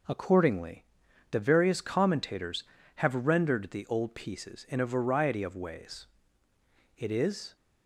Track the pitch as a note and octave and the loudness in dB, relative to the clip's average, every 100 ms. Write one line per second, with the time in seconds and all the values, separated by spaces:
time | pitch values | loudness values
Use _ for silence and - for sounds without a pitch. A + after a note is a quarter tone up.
0 | - B2+ - F#3 E3 F#2+ E2+ E2+ _ _ | -6 -8 4 6 6 2 -6 -14 _ _
1 | _ _ _ A#2 G#2 D#3+ F3+ F3 - F#3 | _ _ _ -2 4 6 6 0 -2 2
2 | G3 D3+ - F#2+ F2 E2+ - - - - | 2 2 -2 -8 -8 -10 -12 -20 -20 -2
3 | D3+ B2+ B2+ E3+ D#3+ A#2+ G2 G#2 G2+ A2+ | 0 0 2 2 2 0 -2 -10 -4 -2
4 | A#2 - - - - - - B2+ B2+ B2+ | -2 -8 -10 -10 -12 -16 -6 -4 -2 0
5 | B2 C3+ D3+ A2 F#2 F#2 F2 E2 - - | 0 2 0 -2 -4 -6 -10 -10 -16 -18
6 | - _ _ _ _ _ _ _ _ _ | -20 _ _ _ _ _ _ _ _ _
7 | A2 A2 E3+ G3+ - _ _ _ | -4 -2 -2 -4 -14 _ _ _